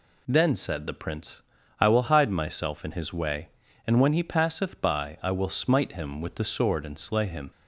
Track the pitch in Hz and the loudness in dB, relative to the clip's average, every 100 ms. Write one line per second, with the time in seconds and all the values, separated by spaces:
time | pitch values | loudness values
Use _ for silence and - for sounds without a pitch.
0 | _ _ - 139 165 120 - 76 76 73 | _ _ 2 4 4 2 0 -4 -4 -6
1 | - 78 - - _ _ _ _ 107 117 | -6 -6 -8 -16 _ _ _ _ 4 4
2 | 120 151 135 90 80 - 78 76 - 87 | 6 4 4 0 -2 -2 -4 -4 -6 -6
3 | 80 85 78 73 82 _ _ _ - 117 | -4 -2 -2 -4 -8 _ _ _ 0 4
4 | 139 156 165 165 160 - 185 - 92 73 | 4 2 0 0 0 -2 -6 -2 0 0
5 | 73 80 92 95 95 - - 135 143 92 | -4 -4 -2 0 -2 -2 2 2 2 -6
6 | 73 73 85 - 110 - 117 82 76 76 | -6 -6 -8 -4 -4 0 0 0 -4 -8
7 | - 107 107 80 69 _ | -4 -2 -2 -4 -10 _